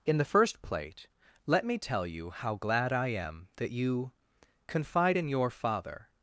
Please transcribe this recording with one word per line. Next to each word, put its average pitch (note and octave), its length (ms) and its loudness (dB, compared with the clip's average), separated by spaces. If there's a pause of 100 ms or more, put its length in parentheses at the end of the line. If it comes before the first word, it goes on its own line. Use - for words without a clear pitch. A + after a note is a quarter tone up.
"In D#3 120 4
the D3 80 4
first - 360 4
plate, D#2 460 -8 (380)
let F3 200 2
me A#3+ 120 -2
tell G#2 300 -2
you E2 240 -6
how A2 240 -4
glad A2+ 360 0
I B2+ 180 0
am F2 480 -6
that - 140 -4
you B2+ 400 -2 (560)
confide F3 500 2
in F3 140 2
your B2+ 200 2
father. G2 600 -4 (140)